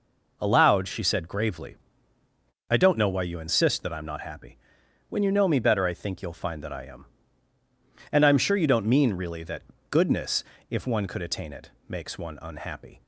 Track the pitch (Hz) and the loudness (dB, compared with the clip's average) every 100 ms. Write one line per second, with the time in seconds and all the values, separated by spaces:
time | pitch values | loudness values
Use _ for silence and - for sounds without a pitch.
0 | _ _ _ _ 104 123 156 101 95 - | _ _ _ _ 2 6 6 4 0 -4
1 | 92 95 82 101 113 85 69 - _ _ | -2 -2 -2 -2 -2 -4 -12 -14 _ _
2 | _ _ _ _ _ _ _ 120 190 117 | _ _ _ _ _ _ _ 4 4 4
3 | 104 92 90 85 80 - 160 - 85 80 | 2 2 -2 -6 -4 0 0 0 -6 -6
4 | 78 76 80 76 - - _ _ _ _ | -8 -8 -10 -12 -16 -20 _ _ _ _
5 | _ 208 202 202 190 143 117 101 90 87 | _ 0 2 2 4 4 4 2 0 -2
6 | 101 92 90 82 87 80 73 69 65 65 | -6 -4 -8 -6 -6 -4 -8 -8 -10 -16
7 | - _ _ _ _ _ _ _ _ _ | -20 _ _ _ _ _ _ _ _ _
8 | - 147 147 143 - 202 151 117 104 135 | -2 4 6 4 2 2 2 2 4 4
9 | 131 92 90 82 82 78 - _ _ 151 | 4 0 -4 -6 -8 -10 -10 _ _ 2
10 | 180 95 69 - - - _ 113 127 113 | 2 0 0 -6 -6 -20 _ -6 -2 -2
11 | 98 104 85 - 80 69 - _ _ 92 | -2 -6 -6 -8 -8 -12 -16 _ _ -8
12 | - - 82 76 82 76 90 76 65 - | -8 -10 -10 -10 -12 -10 -10 -10 -14 -20